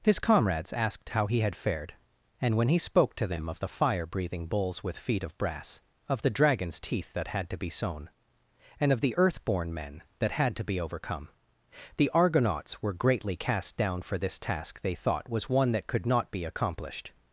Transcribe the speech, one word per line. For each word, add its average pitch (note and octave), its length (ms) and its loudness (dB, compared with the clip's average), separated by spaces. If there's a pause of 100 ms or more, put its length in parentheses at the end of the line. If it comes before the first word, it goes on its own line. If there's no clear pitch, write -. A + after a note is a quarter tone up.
His G#3+ 160 6
comrades G2+ 540 4
asked A2+ 360 -2
how A2 180 2
he A2+ 140 2
had G#2 140 0
fared, D#2 380 -4 (480)
and A2+ 160 2
when A#2 120 4
he E3+ 100 4
spoke - 360 4
to A2 120 0
them E2 200 -2
of D#2+ 120 -6
the F#2+ 80 -2
fire G2 400 0
breathing E2+ 400 -4
bulls F#2 360 -2
with F2+ 140 -4
feet G#2+ 260 -2
of - 140 -10
brass, D#2 420 -4 (300)
of C3 140 -2
the C3 80 2
dragon's G#2+ 480 2
teeth - 340 -4
that E2+ 160 -4
had F#2+ 220 -4
to F#2+ 60 -6
be F2 120 -4
sown, D#2 400 -4 (680)
and C#3+ 120 2
of A#2+ 100 2
the B2+ 140 0
Earth F3+ 300 2
born F2 260 0
Men D2+ 300 -8 (160)
that A2 140 0
had B2+ 240 0
to G#2 80 -6
be F#2 180 -2
overcome, D#2+ 480 -6 (680)
the C#3+ 180 4
Argonauts C#3 680 2
were G#2 120 0
greatly G2+ 420 2
cast - 420 -2
down, F#2 260 0
for - 160 -4
this F2+ 220 -2
task, - 420 -4
they F#2 140 -2
thought, - 340 -2
was A#2 200 -2
one B2+ 240 4
that G#2 140 -2
could G2+ 180 -2
not A#2+ 260 0
be F2 140 -2
accomplished. - 680 -4 (220)